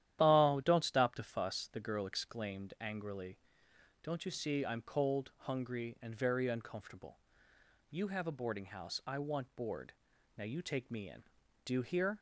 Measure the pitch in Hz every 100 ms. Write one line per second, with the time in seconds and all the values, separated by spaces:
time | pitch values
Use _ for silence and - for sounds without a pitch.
0 | _ - 156 156 147 139 139 175 - 135
1 | 127 - 110 - 95 - - 117 107 104
2 | 95 - - 120 104 95 98 - 110 107
3 | 104 98 92 - _ _ _ - - _
4 | - 165 185 - 151 143 135 117 - 151
5 | 139 139 131 _ - 131 123 123 117 120
6 | 117 110 127 127 127 117 - 110 - 95
7 | 82 - _ _ _ _ _ _ _ 151
8 | 202 190 165 135 120 104 95 98 85 -
9 | - 139 147 143 127 - 113 80 64 -
10 | _ _ _ - 104 147 - 135 - 117
11 | 95 57 - _ _ _ - 127 123 180
12 | 190 214